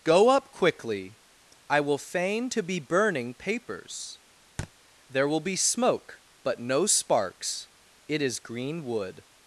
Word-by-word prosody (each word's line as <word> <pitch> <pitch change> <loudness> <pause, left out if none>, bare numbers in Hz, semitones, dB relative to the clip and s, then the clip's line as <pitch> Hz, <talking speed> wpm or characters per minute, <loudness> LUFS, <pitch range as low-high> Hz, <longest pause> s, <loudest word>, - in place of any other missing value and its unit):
"Go 180 +9 +8
up 270 0 +4
quickly. 110 - -1 0.5
I 145 +1 +5
will 145 0 0
feign 200 - -2
to 235 -2 -1
be 185 -1 -4
burning 165 - +1
papers; 245 - -7 0.9
there 135 +1 +2
will 155 +2 0
be 185 +2 -3
smoke, 240 +8 +2 0.2
but - - -2
no - - +1
sparks. - - +2 0.4
It 150 0 -1
is 125 -6 -1
green 135 +7 -8
wood." 120 -2 -6
165 Hz, 135 wpm, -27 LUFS, 135-210 Hz, 0.9 s, Go